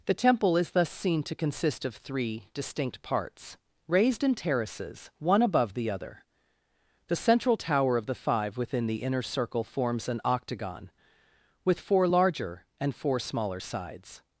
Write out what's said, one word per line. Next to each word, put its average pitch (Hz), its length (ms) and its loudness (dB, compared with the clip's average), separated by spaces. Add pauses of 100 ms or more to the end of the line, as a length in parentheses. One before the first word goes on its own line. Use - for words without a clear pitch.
The 190 80 2
temple 226 420 4
is 175 140 0
thus 175 180 4
seen 165 340 0
to - 120 -6
consist 151 500 -2
of 123 100 -4
three 120 600 -4
distinct 135 480 -6
parts, - 540 -6 (300)
raised 220 360 4
in 277 100 4
terraces 117 880 -4
one 190 240 4
above 131 320 2
the 113 160 -2
other. - 320 -8 (840)
The 175 80 0
central 233 400 2
tower 139 440 2
of 110 80 -2
the 123 100 -4
five 107 400 0
within 120 320 -2
the 110 160 -2
inner 131 180 0
circle 120 440 -2
forms 120 420 -2
an 117 160 -4
octagon, 107 680 -4 (760)
with 180 160 2
four 185 260 4
larger 175 580 0 (160)
and 139 140 0
four 135 240 -2
smaller 104 420 -4
sides. 92 640 -10 (180)